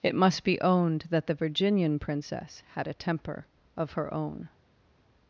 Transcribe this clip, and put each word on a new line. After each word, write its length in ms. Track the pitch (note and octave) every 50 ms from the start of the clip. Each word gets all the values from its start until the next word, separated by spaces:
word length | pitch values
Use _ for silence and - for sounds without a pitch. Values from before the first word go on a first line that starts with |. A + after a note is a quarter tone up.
| -
It 120 | - -
must 280 | D3 F#3 F#3+ - - -
be 160 | F#3+ F3+ -
owned 440 | - F3+ F#3 F3+ F3 E3 D#3+ D#3 - E3
that 160 | E3+ D#3+ -
the 80 | - D#3+
Virginian 640 | C#3+ E3 D#3+ D3+ - F#3+ G3+ G#3 G3 F3 D#3 D3 D3
Princess 640 | - - D3 D3 D3 - - - - D3+ - - - - -
had 140 | - C3+
a 60 | D3+ C#3+
temper 520 | _ - F3+ E3 D#3 - - - - - _ _ _ _ _ _
of 160 | - E3 D3 -
her 180 | E3 D3 C#3+
own. 380 | D3+ D#3 D#3 D3+ D3+ - F3 D#3+ _ _ _ _ _ _ _ _ _ _ _ _ _ _ _